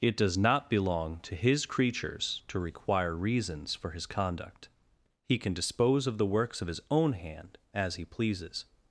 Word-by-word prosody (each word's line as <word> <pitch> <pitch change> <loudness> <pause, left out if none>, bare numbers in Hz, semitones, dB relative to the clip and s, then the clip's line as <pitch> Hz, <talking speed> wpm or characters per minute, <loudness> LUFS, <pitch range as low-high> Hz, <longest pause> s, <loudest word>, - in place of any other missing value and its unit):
It 115 -3 +3
does 100 -4 +3
not 120 +9 +4
belong 85 -6 0
to 100 - -9
his 135 - +3
creatures 125 -3 0
to - - -4
require 85 0 -1
reasons 100 -5 -1
for - - -8
his 85 0 -7
conduct. 95 -4 -4 0.6
He 130 - +5
can 105 -4 -2
dispose 120 +10 +3
of 120 -5 -1
the 105 - +3
works 110 +4 0
of 90 - -4
his 85 -2 -5
own 155 0 +4
hand 85 -2 -12
as 95 -4 -1
he 85 - -9
pleases. 95 - -3
100 Hz, 175 wpm, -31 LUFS, 85-120 Hz, 0.6 s, He